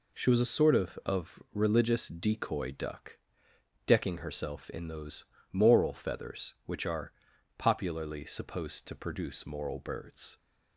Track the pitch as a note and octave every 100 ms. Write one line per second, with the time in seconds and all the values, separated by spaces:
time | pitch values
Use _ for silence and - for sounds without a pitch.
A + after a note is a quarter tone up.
0 | _ - - B2 B2 - D3+ B2 F#2 -
1 | - F#2+ F2 - - G#2 G#2+ A2+ A2+ A#2
2 | - E2+ G#2+ G#2+ - D2 C2 C#2 C#2+ -
3 | - - _ _ _ _ _ _ - A2+
4 | G2 E2+ E2 - D2+ D2 - E2+ E2+ D#2
5 | D2+ - - _ _ F#2+ A2 A#2 D#2+ -
6 | - A#1+ A1 - - - - F2 F#2 D#2+
7 | D2+ _ _ _ _ - B2 G#2+ F#2 D#2+
8 | D#2 D2+ D2+ - - F#2 D#2 - - -
9 | F2 E2 D#2+ - - D2 C#2+ C#2 - B1
10 | - - - - _ _ _